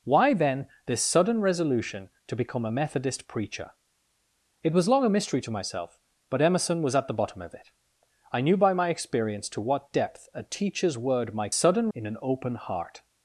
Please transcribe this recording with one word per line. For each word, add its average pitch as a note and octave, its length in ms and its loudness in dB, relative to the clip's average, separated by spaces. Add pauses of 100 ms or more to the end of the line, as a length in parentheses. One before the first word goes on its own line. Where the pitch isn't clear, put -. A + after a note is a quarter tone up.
Why G3 300 6
then C#3+ 340 0 (200)
this - 160 0
sudden G#3+ 380 4
resolution C#3+ 680 0 (180)
to - 80 -4
become A#2 300 -2
a A2 60 -2
Methodist C3+ 580 -4
preacher? - 440 -6 (920)
It D#3+ 80 2
was F3 160 2
long C4 160 4
a A3 60 4
mystery F#3+ 320 0
to A#2+ 100 -8
myself, F#2+ 480 -8 (300)
but C3+ 120 0
Emerson E3+ 400 2
was C3+ 140 0
at C3+ 120 2
the B2+ 60 -6
bottom G#2 280 -4
of E2+ 120 -12
it. - 180 -20 (600)
I A#2+ 80 -2
knew D#3+ 160 4
by F#3+ 180 4
my F3 160 0
experience A2 600 -2
to G#2+ 120 -6
what C3+ 300 -4
depth - 420 -2
a A#2+ 100 -10
teacher's F3+ 540 -2
word A#2+ 360 -2
might G#2 220 -4
sudden A3 420 2
in A2 120 -8
an A2 160 -6
open C3 340 -2
heart. - 460 -8 (220)